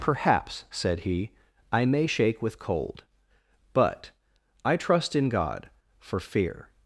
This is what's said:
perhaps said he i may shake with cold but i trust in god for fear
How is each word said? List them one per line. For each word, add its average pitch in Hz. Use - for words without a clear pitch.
perhaps -
said 90
he 92
i 117
may 143
shake 113
with 110
cold -
but -
i 151
trust 170
in 139
god 78
for -
fear -